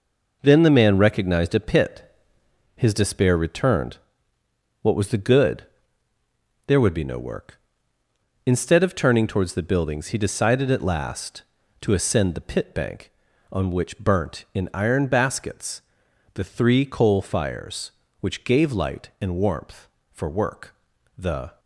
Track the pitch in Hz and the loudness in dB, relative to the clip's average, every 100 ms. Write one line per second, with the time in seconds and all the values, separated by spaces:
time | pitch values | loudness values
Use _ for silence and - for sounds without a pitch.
0 | _ _ _ _ 135 147 165 135 107 98 | _ _ _ _ 6 6 8 6 6 6
1 | 104 - 90 87 85 110 - 165 - - | 4 2 -2 0 0 -2 0 0 0 -6
2 | - _ _ _ _ _ _ _ 117 104 | -20 _ _ _ _ _ _ _ 0 0
3 | 101 - 95 87 82 - 135 92 60 - | -2 2 2 2 0 -2 0 0 -4 -12
4 | _ _ _ _ _ _ _ _ 110 98 | _ _ _ _ _ _ _ _ 0 0
5 | 101 110 95 131 101 - - _ _ _ | -2 -4 2 4 4 -2 -14 _ _ _
6 | _ _ _ _ _ _ - 139 107 82 | _ _ _ _ _ _ 0 2 2 0
7 | 69 62 62 50 - _ _ _ _ _ | -6 -8 -10 -12 -14 _ _ _ _ _
8 | _ _ _ _ - 123 - 170 180 - | _ _ _ _ -2 0 2 2 2 0
9 | 139 117 107 104 90 - 85 92 78 76 | 2 2 2 0 -2 -4 -2 -2 0 -6
10 | - 110 104 - 110 127 135 131 90 80 | -6 -4 -4 0 0 2 0 -2 -2 -4
11 | 64 60 - - _ _ _ _ - 98 | -6 -10 -14 -18 _ _ _ _ -2 0
12 | - 117 95 80 - 196 - - 60 50 | 0 0 0 -2 -4 -6 -4 -6 -8 -10
13 | - _ _ _ _ 95 95 87 82 - | -20 _ _ _ _ -4 -2 -2 -4 -4
14 | 107 95 76 - - 98 92 87 110 131 | 0 0 -2 -12 -10 -8 -6 -4 -2 0
15 | 139 123 131 - - - - - _ _ | 0 0 0 -4 -12 -12 -14 -14 _ _
16 | _ _ _ - 95 - 120 127 139 - | _ _ _ -10 -10 0 2 2 0 0
17 | 113 98 - 95 71 62 50 - - _ | 2 2 -2 -6 -4 -8 -12 -14 -14 _
18 | _ _ 98 - - 127 160 107 71 71 | _ _ -8 -8 -2 0 0 -2 -4 -6
19 | - _ 98 87 101 76 - - _ _ | -18 _ -6 -2 -2 -2 -10 -20 _ _
20 | _ - 80 90 104 - - _ _ _ | _ -10 -6 -4 -6 -6 -20 _ _ _
21 | _ - 92 69 65 _ | _ -8 -6 -6 -8 _